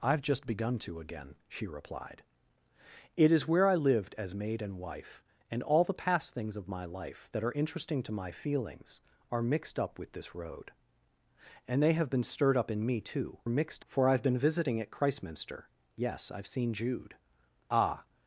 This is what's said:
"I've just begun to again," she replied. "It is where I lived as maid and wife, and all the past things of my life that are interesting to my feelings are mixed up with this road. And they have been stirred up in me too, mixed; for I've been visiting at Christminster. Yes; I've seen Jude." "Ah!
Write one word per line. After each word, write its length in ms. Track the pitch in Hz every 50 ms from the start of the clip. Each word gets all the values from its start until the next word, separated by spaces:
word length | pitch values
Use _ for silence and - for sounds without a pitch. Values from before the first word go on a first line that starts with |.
"I've 200 | - 123 147 147
just 240 | - - 135 - -
begun 320 | - 110 98 110 117 123 110
to 200 | - - 85 82
again," 360 | 80 78 76 76 69 69 - _ _
she 200 | _ - - 113
replied. 560 | 92 76 73 - - 80 65 - - - - - _ _ _ _ _ _ _ _ _ _ _ - - - - - _ _
"It 160 | - 156 156
is 160 | 165 156 131
where 200 | 151 165 175 196
I 80 | 196 190
lived 400 | 165 143 139 127 110 95 - -
as 160 | - 101 90 92
maid 260 | 101 104 110 113 110
and 200 | 107 101 98 90
wife, 440 | 90 85 76 73 - - - - _ _ _ _ _ _
and 100 | 117 117
all 220 | - - 151 165 175
the 100 | - 175
past 400 | - - 185 180 160 - - -
things 240 | 123 107 107 98
of 100 | 104 90
my 180 | 92 95 90 90
life 440 | 85 87 92 87 71 - - - - -
that 100 | 110 104
are 80 | 120
interesting 500 | - 147 151 156 - - - - 160 135 120
to 80 | -
my 200 | 110 101 92 90
feelings 680 | 90 - - 143 143 135 113 80 64 - - - - - _ _ _ _ _ _
are 140 | 123 117 117
mixed 360 | 120 139 160 - - - -
up 200 | 110 92 - -
with 140 | 90 - -
this 200 | 85 78 - -
road. 380 | 90 85 80 73 73 - - _ _ _ _ _ _ _ _ _ _ _ _ _ _ - - - - _
And 160 | - 123 139 151
they 100 | 160 165
have 160 | 165 160 123
been 140 | - 127 120
stirred 340 | - - - 147 139 131
up 140 | 127 117 -
in 120 | 110 107 107
me 160 | 120 127 110
too, 420 | - - - 147 104 - - - _ 120
mixed; 360 | 120 135 160 - - - -
for 220 | _ - 139 131
I've 160 | 131 135 127 -
been 160 | 135 127 123
visiting 400 | 131 156 156 170 160 139 117 113
at 100 | 107 -
Christminster. 800 | - - - 143 131 - - 82 80 - - - 73 73 - _ _ _ _ _ _
Yes; 380 | - 117 117 73 - - -
I've 160 | - 98 101
seen 260 | - - 131 123 120 110
Jude." 420 | 98 113 127 127 90 - - - _ _ _ _ _ _ _ _ _ _ _
"Ah! 360 | 117 117 104 82 73 - - _ _ _ _